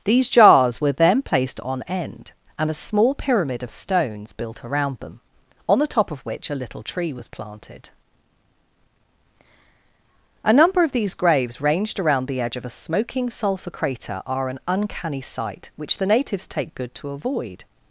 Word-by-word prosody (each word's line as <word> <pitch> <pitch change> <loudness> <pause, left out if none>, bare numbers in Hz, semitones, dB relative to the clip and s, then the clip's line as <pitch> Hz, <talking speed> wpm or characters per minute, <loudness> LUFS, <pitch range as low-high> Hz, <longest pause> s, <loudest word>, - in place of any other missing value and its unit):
These 245 +4 +4
jars 135 - +8
were 145 -1 +2
then 170 - +4
placed 130 - -1
on 130 0 -5
end 180 -2 -6 0.3
and 155 0 -1
a 155 - +4
small 220 +5 +3
pyramid 170 - -1
of 125 - -7
stones 115 - 0
built 115 0 -9
around 140 -1 -2
them, - - -14 0.5
on - - +4
the 300 - +2
top 215 - 0
of 135 -5 -10
which - - -5
a 145 - -4
little 125 -5 -9
tree 170 +4 -4
was 120 -2 -9
planted. 105 -1 -10 2.5
A 215 - +4
number 345 +7 +6
of 320 - 0
these 215 -7 0
graves 140 -9 +1
ranged 180 +9 0
around 145 -7 +1
the 130 -2 -3
edge 120 0 -3
of 125 - -8
a - - -7
smoking 235 - -2
sulphur 195 -6 0
crater 115 - -4
are 130 0 -3
an 130 +1 -8
uncanny 180 -6 -3
sight, - - -4
which 150 -1 -1
the 190 - -2
natives 210 -3 +1
take 160 - -6
good 125 -1 -8
to 145 - -5
avoid. 140 - -6
155 Hz, 170 wpm, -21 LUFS, 130-210 Hz, 2.5 s, jars